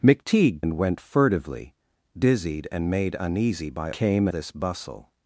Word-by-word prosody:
McTeague 140 - +5
and 80 +1 -2
went 90 -1 -1
furtively, 95 - 0 0.4
dizzied 85 -13 +1
and 85 -1 -3
made 95 0 -1
uneasy 90 -3 -2
by 80 +1 -7
came 100 -2 +2
this 80 -3 -5
bustle. 90 -1 -8
90 Hz, 135 wpm, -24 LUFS, 80-105 Hz, 0.4 s, McTeague